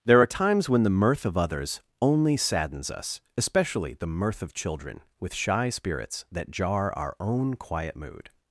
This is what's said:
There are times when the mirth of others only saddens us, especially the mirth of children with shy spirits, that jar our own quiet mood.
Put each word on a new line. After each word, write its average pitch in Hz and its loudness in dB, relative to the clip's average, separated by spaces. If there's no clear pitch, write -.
There 120 10
are 123 8
times 196 2
when 123 6
the 104 4
mirth 104 4
of 92 -2
others 78 -2
only 151 4
saddens 73 -2
us, - -10
especially 110 0
the 85 -6
mirth 95 -2
of 80 -8
children - -8
with 92 -8
shy 110 0
spirits, 80 -6
that 85 -8
jar 98 -2
our 71 -8
own 123 -2
quiet 80 -8
mood. 78 -14